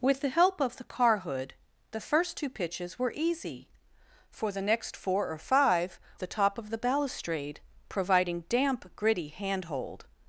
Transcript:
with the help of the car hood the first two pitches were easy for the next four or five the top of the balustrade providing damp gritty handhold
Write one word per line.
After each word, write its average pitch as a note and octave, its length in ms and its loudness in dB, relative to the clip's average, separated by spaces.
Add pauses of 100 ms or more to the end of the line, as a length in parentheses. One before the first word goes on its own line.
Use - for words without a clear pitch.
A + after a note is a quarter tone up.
with C4+ 200 2
the C#4 80 0
help F4 300 4
of - 180 -2
the - 60 -14
car A#3 360 2
hood C#3+ 340 -4 (380)
the A3 100 -4
first E4 340 0
two C#4 140 -4
pitches F3 480 -6
were B3 180 0
easy D4 540 -4 (600)
for G#3+ 200 -2
the G3 100 -4
next G#3+ 360 0
four F#3+ 320 0
or - 80 -6
five G3 640 2 (200)
the F3+ 80 -4
top G3+ 320 2
of G#3+ 100 -10
the A3 80 -4
balustrade F3 840 -2 (280)
providing F3+ 640 2
damp B3+ 440 0
gritty F#3+ 340 0
handhold D#3+ 760 -4 (240)